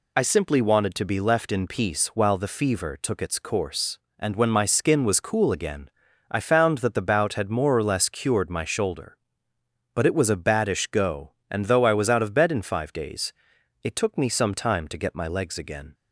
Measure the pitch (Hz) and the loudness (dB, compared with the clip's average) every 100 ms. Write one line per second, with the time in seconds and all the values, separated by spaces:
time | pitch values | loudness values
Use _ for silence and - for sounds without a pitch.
0 | _ 135 127 214 190 143 107 107 101 - | _ -2 2 0 2 2 4 4 2 -4
1 | 95 98 101 117 - 98 90 - 107 76 | -2 0 2 0 0 -4 -2 -2 -2 -2
2 | - - 104 98 98 - 143 110 80 69 | -2 2 2 2 -2 -2 -2 -2 -6 -8
3 | - 107 82 - - 104 73 - - - | -8 -6 -6 -6 -4 -4 -2 -4 -6 -8
4 | _ _ 107 101 117 110 104 - - 151 | _ _ -6 0 2 4 2 2 4 4
5 | 120 92 - 220 180 85 80 73 69 _ | 4 0 0 0 2 0 -4 -8 -14 _
6 | _ _ _ 113 - 160 165 143 120 107 | _ _ _ -6 2 4 4 2 0 -2
7 | 92 104 104 - 98 117 143 123 104 95 | 0 0 0 -2 -4 0 2 2 2 0
8 | - - 143 113 90 85 80 - 98 82 | -2 -2 0 0 0 -4 -4 -2 -2 -4
9 | - _ _ _ _ _ _ _ _ - | -14 _ _ _ _ _ _ _ _ 2
10 | 139 180 107 98 87 110 101 90 - 107 | 2 4 2 2 2 2 0 -2 0 0
11 | 95 73 76 _ _ 98 98 123 120 104 | 0 -2 -10 _ _ -6 2 4 6 4
12 | 107 120 107 110 170 139 - 87 78 - | 4 2 2 2 0 0 -4 -6 -6 -8
13 | 71 - - _ _ _ _ _ - - | -10 -8 -10 _ _ _ _ _ -8 -2
14 | 214 - 127 - 110 98 120 92 78 85 | -2 0 -2 0 -2 0 -2 -2 -4 -6
15 | 98 - 82 92 92 - 78 73 71 _ | -6 -4 -4 -4 -6 -8 -10 -12 -14 _
16 | _ | _